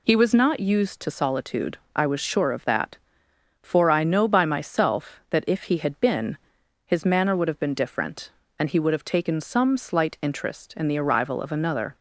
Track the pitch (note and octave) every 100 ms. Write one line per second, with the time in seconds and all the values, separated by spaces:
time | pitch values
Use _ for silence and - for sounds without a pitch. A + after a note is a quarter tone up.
0 | - A3 A#3 A#3 C4+ D#4+ G3 G#3 G3+ -
1 | - - C#3 C3+ - A#2 - - _ -
2 | D3 C#3 - G#3 D3 B2 - A2 - -
3 | _ _ _ _ _ _ - F3+ E3+ D3+
4 | D#3+ F#3+ A3 G3 D#3+ D3 - - E3+ G#2+
5 | - - _ D#3+ - F#3+ - E3+ D3 D3
6 | B3 C#3+ A2+ - _ _ _ _ _ E3+
7 | F#3 F#3 G3 F#3 E3 D3+ D3 C3+ B2 -
8 | D2+ - - _ _ _ D3+ E3+ D#3 D#3
9 | - F3 E3 D#3+ - A#3+ B3+ C4+ - E3+
10 | D#3+ - D3 C#3 - - - - D3+ D3
11 | C#3+ A#2 C#3 B2 D3+ D#3 E3 C3+ G#2+ -